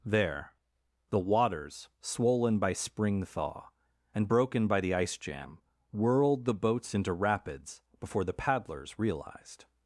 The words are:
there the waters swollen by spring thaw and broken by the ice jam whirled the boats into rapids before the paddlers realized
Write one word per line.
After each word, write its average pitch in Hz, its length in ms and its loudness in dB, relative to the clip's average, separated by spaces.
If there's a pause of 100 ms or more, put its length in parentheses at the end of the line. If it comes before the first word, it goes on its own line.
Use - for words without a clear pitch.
there 95 500 0 (560)
the 107 80 4
waters 92 680 0 (100)
swollen 120 580 2
by 98 160 2
spring 101 500 -2
thaw - 460 -6 (460)
and 104 140 0
broken 120 380 4
by 101 140 2
the 92 160 2
ice 90 240 0
jam 71 400 -12 (340)
whirled 127 540 2
the 120 80 0
boats 110 400 -2
into 95 200 0
rapids 87 680 -4 (180)
before - 240 -4
the 90 100 -2
paddlers 90 680 -4
realized - 640 -6 (220)